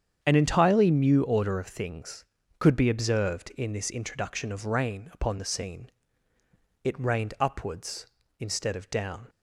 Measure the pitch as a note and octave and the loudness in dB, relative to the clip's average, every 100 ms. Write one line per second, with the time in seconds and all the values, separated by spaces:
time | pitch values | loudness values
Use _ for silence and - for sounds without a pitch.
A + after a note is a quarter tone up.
0 | _ _ - D3 D3+ - E3+ G#3+ G3+ D3 | _ _ 4 4 4 4 6 6 6 6
1 | C3+ C#3 B2+ A2 G2+ F#2+ F#2 - F#2 D#2+ | 6 4 4 2 2 -2 -6 -8 -8 -8
2 | - - _ _ _ _ D#3+ B2+ B2 A2+ | -14 -16 _ _ _ _ 4 4 2 2
3 | A2+ A2 G2 E2+ - - A#2 G#2 - A#2+ | 0 2 0 -2 -10 -8 -6 -4 -6 -8
4 | A2 - G2+ - A2 G2 G#2+ A#2 B2+ G2 | -8 -8 -8 -6 -8 -6 -2 -2 -2 -6
5 | B2 - A#2+ G2 - - F#2 F2 - _ | -14 -4 -4 -2 -6 -6 -8 -10 -18 _
6 | _ _ _ _ _ _ _ _ C3 - | _ _ _ _ _ _ _ _ -6 -2
7 | B2 A2+ G#2+ - C#3 - G2+ E2+ - - | -2 -2 -2 -2 -2 -2 -10 -10 -12 -14
8 | - _ _ _ G#2+ - A2 F#2+ G2 A2+ | -16 _ _ _ -8 -4 -4 -6 -6 -6
9 | G2 F2+ A#2+ _ | -4 -10 -14 _